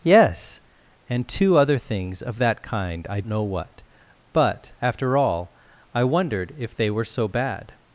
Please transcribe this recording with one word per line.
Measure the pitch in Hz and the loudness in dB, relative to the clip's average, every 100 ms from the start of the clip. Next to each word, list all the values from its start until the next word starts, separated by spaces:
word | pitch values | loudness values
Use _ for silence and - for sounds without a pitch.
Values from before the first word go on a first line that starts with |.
"Yes, | 165 208 170 85 - - _ _ _ _ - | 8 6 6 0 -10 -12 _ _ _ _ -6
and | 123 123 | -4 -4
two | - 190 165 | 0 4 6
other | 143 139 | 4 0
things | - 101 92 95 | -2 -4 -4 -6
of | 123 110 | -8 0
that | 120 110 | 0 0
kind | - 110 92 85 85 | -6 -4 -4 -6 -6
I | 101 | -6
know | 110 107 | -4 -4
what. | 104 92 - - - _ _ _ _ | -2 -4 -8 -16 -20 _ _ _ _
But, | 160 123 90 - - | 2 2 0 -14 -4
after | 123 - 127 135 | -4 -2 0 2
all, | 131 85 87 _ _ _ _ | 2 0 -6 _ _ _ _
I | 120 | -2
wondered | 127 165 180 101 90 151 | 2 2 0 -2 -4 -8
if | 117 | -10
they | - 107 | -2 -2
were | 107 | 0
so | 113 - 107 | -4 -4 -2
bad. | 120 131 101 - - _ | -2 -4 -6 -12 -20 _